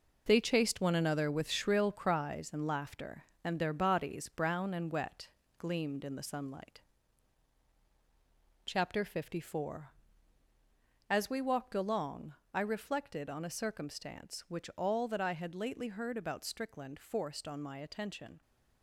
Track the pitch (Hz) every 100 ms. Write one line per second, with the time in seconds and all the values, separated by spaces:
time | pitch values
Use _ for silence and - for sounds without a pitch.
0 | _ _ - 226 - 226 233 - 180 170
1 | 160 151 147 147 156 - - 208 208 202
2 | 196 165 147 135 156 151 151 143 143 -
3 | - - - _ 170 165 160 151 190 180
4 | 143 - - - 160 175 196 175 165 156
5 | 131 - - _ _ _ 170 170 151 139
6 | 139 131 131 147 139 135 - - _ _
7 | _ _ _ _ _ _ _ _ _ _
8 | _ _ _ _ _ _ - 190 180 208
9 | 202 170 - 175 - 160 147 143 143 -
10 | _ _ _ _ _ _ _ _ _ _
11 | _ 202 208 262 262 254 240 202 190 220
12 | 147 120 151 - _ 185 208 220 - 285
13 | - 156 143 147 170 - 220 - 147 -
14 | 143 123 - - - 170 - - 190 220
15 | 240 214 185 165 175 180 226 - 240 196
16 | 233 233 165 135 - - 226 - 135 143
17 | - 226 151 147 - 143 143 139 151 -
18 | 208 - - 165 _ _ _ _